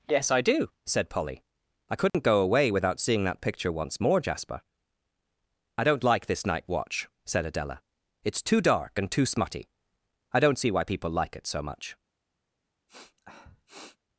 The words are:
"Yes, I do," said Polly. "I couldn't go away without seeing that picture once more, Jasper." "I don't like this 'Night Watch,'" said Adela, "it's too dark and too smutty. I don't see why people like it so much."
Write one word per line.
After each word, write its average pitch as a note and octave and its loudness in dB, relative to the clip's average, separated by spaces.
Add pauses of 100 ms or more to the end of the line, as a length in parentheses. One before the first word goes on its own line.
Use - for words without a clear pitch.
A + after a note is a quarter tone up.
"Yes, C#3 0
I B2+ 4
do," C4+ 0 (140)
said - -2
Polly. D2 -6 (460)
"I G2 -2
couldn't F3+ 0
go G#2+ 6
away A#2 4
without F#2 0
seeing A2 2
that F#2 -2
picture G2 -2
once D#2 -6
more, D#3+ 4
Jasper." - -6 (1160)
"I A#2 -2
don't C#3+ 2
like A#2 4
this - -2
'Night E2 -2
Watch,'" - -4 (180)
said E2 -2
Adela, D2 -6 (420)
"it's - -4
too A3+ 2
dark A2 0
and G2 -4
too C3+ 2
smutty. D#2 -4 (640)
I B2+ 4
don't C#3+ 4
see A#2+ 0
why F2 0
people F2 -4
like E2 -2
it - -14
so D#2 -6
much." - -10 (2250)